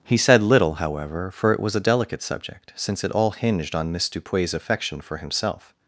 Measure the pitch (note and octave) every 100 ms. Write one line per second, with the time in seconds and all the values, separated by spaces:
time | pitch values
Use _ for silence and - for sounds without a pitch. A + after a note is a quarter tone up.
0 | - A#2+ - B2 G#2 C3 E2 D#2+ D#2+ D2+
1 | D2+ E2 F#2 - A2 A2 G#2 G#2 F#2+ B2
2 | A#2 - - - - - - - - G2
3 | G2 G#2 A2 - A#2 F#2+ D2+ E2 D#2+ E2+
4 | - - - F#2+ E2+ E2 - A2 - D2+
5 | - D#2 D2+ - G#2+ - - _